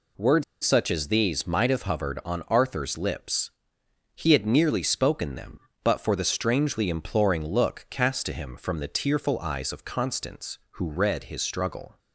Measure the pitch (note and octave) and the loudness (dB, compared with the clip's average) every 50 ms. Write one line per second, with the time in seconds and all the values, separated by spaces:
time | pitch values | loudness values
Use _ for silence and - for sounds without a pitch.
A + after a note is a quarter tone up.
0 | _ _ _ - G2+ A#2+ D3+ E3 C#3+ _ _ _ - - - A#2+ - - F#2+ D#2 | _ _ _ -2 2 4 4 4 2 _ _ _ 0 4 4 4 4 2 -2 -2
1 | D2 C#2+ G#2+ A2 A2 F#2 D#2 - - F2+ E2 F2 A2+ B2+ C3+ B2 - G2+ E2+ D2+ | 0 2 2 2 2 2 0 -2 -2 0 2 2 2 2 0 0 0 -2 -2 -2
2 | D2 C#2+ C#2 C#2 - F2 F2 E2+ - - A2 A#2+ C3 C3 - D#2+ C#2 C2 - - | -2 -4 -4 -6 -4 -4 -6 -6 -2 2 4 4 4 2 -2 -6 -6 -4 -6 -2
3 | F2+ G2+ D2+ - _ - - - - - _ _ _ _ _ _ _ _ _ _ | -2 -2 -2 -4 _ -6 -4 -4 -4 -6 _ _ _ _ _ _ _ _ _ _
4 | _ _ _ - - E3 D#3 A#2 G2 G#2+ A2+ D3 E3+ D#3+ A#2+ F#2+ D2+ - - - | _ _ _ -2 4 4 4 6 6 4 4 4 4 4 2 2 0 -2 0 2
5 | B2+ C#3+ D#3 - F2 C#2+ C2 - - - - - _ _ _ _ _ A#2 G#2+ - | 2 2 2 0 -4 -6 -6 -8 -10 -12 -16 -20 _ _ _ _ _ 0 0 2
6 | - A2+ G2+ E2+ F2+ - - - - A#2 A#2+ C#3 D3 C#3+ - - G#2+ F2+ E2 E2 | 2 0 0 2 0 -2 -2 -2 0 0 2 2 2 0 0 0 0 0 0 -2
7 | - - - A2 G#2+ G2 F2+ D#2+ D2+ D2+ F2+ - A2+ - - - - _ - - | -4 -2 2 2 4 4 2 0 -2 0 2 2 2 0 -2 -8 -18 _ -4 -2
8 | B2 C3 C#3 - - - D2 E2+ D2 C2 B1 - - - E2+ D#2+ D2 D2 - - | -2 -2 -2 -4 -6 -6 -6 -6 -6 -8 -10 -6 -4 -4 -2 -2 -4 -4 -6 -4
9 | - C#3 D3 C#3+ - D3+ B2+ - - D#2+ C#2+ C#2 - - - - _ - - - | 0 0 0 0 0 0 -2 0 -2 -4 -4 -4 -4 -6 -8 -8 _ -6 -4 -2
10 | B2 C3 - - - - G1+ - - - - _ _ _ - - F#2+ D#2+ D2+ E2 | -2 -2 -4 -6 -8 -10 -10 -12 -12 -14 -14 _ _ _ -6 -4 -4 -4 0 0
11 | G2+ G#2+ F2 D2 - - D#2+ - - - - F2+ F#2 F#2 - - - - - _ | 2 2 0 -2 -6 -8 -8 -6 -6 -6 -4 -4 -4 -4 -4 -8 -14 -14 -20 _
12 | _ _ | _ _